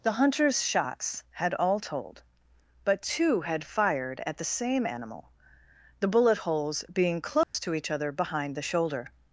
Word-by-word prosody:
The 225 Hz, -, +2 dB
hunters' 275 Hz, +3 st, +4 dB
shots -, -, -1 dB
had 180 Hz, -, -1 dB
all 190 Hz, +4 st, +2 dB
told; 210 Hz, -, -8 dB, 0.6 s
but 195 Hz, 0 st, +2 dB
two 325 Hz, -, +2 dB
had 160 Hz, -1 st, -3 dB
fired 135 Hz, -13 st, 0 dB
at 155 Hz, -, -4 dB
the 165 Hz, -, -7 dB
same 245 Hz, +8 st, 0 dB
animal, 115 Hz, -, -8 dB, 0.7 s
the 195 Hz, -, +1 dB
bullet 230 Hz, +1 st, +5 dB
holes 155 Hz, -3 st, -2 dB
being 175 Hz, -3 st, +2 dB
close 310 Hz, -, +1 dB
to 170 Hz, -3 st, -3 dB
each 155 Hz, 0 st, -3 dB
other 150 Hz, -1 st, -2 dB
behind 145 Hz, -4 st, -2 dB
the 150 Hz, -, -6 dB
shoulder. 160 Hz, -5 st, -1 dB
175 Hz, 160 wpm, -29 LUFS, 150-225 Hz, 0.7 s, bullet